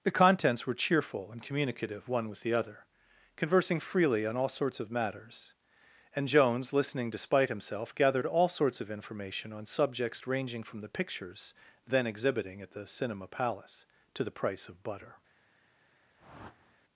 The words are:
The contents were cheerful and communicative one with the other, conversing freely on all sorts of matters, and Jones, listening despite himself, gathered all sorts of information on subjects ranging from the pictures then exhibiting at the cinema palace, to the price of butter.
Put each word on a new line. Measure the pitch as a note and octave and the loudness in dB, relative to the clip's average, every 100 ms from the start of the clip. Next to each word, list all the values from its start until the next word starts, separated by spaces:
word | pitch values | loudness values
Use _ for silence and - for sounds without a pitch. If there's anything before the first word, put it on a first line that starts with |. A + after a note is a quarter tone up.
The | - | 0
contents | - F#3 F#3+ C#3+ A#2+ | 8 8 8 4 2
were | - | -4
cheerful | A#2+ - D#3+ - G#2 G2 | -2 4 2 2 -8 -8
and | A#2 | -12
communicative | - C#3 C#3 - G#2 G2+ B2 | -6 -2 -2 -2 -6 -6 -2
one | B2 A2 | -2 -2
with | G2+ | -4
the | A2+ | 0
other, | A#2 G#2+ G#2+ - _ _ _ _ | 2 0 -10 -20 _ _ _ _
conversing | - D#3+ F#3 - E3+ | -6 4 4 4 -2
freely | - F#3+ D#3+ A2 | 0 2 4 4
on | G#2+ | 2
all | A#2+ C3 | 0 -2
sorts | - C#3 - | 0 -2 -2
of | G#2+ | -4
matters, | A#2+ G#2+ - - - - _ _ _ _ - _ | -2 -2 -4 -14 -14 -16 _ _ _ _ -20 _
and | - C#3 | -4 4
Jones, | D3 B2+ A#2+ B2+ | 6 6 4 0
listening | C#3 C3+ C3+ A#2 | 0 0 -2 -4
despite | G#2+ - C#3 C3+ | -6 2 2 4
himself, | G#2+ - G#2 A2+ | 0 -6 -6 -6
gathered | - C#3 C3 | 2 4 4
all | C#3 E3 F3+ | 0 2 2
sorts | - C#3+ - | 2 0 0
of | G#2 | -8
information | G#2 - G#2+ G2 - A2+ | -8 -8 -8 -6 -8 -8
on | G#2+ A2 | -12 -6
subjects | - C#3 B2 A#2 - | 0 0 2 -4 -4
ranging | B2+ C3 C3 A#2 | -4 -2 -2 -8
from | A2+ A2 | -10 -10
the | G#2 | -8
pictures | - F3+ - F#2 F#2+ - - - _ - | -6 -6 -6 -10 -10 -14 -14 -20 _ 0
then | C3 A#2 | 2 2
exhibiting | G#2 B2+ A#2 F#2+ F#2+ | 0 0 0 -4 -10
at | F#2+ | -12
the | G#2 G2+ | -12 -10
cinema | - B2+ G2+ F#2+ | -6 -4 -6 -10
palace, | - B2 G2+ - - - _ _ | -4 -2 -2 -10 -16 -18 _ _
to | - | -6
the | G#2+ | -6
price | - A2+ F#2+ - | -2 -4 -4 -12
of | F2+ | -10
butter. | A2 G2 - - _ _ _ _ _ _ _ _ _ _ - - - _ _ _ _ | -10 -10 -14 -20 _ _ _ _ _ _ _ _ _ _ -20 -18 -18 _ _ _ _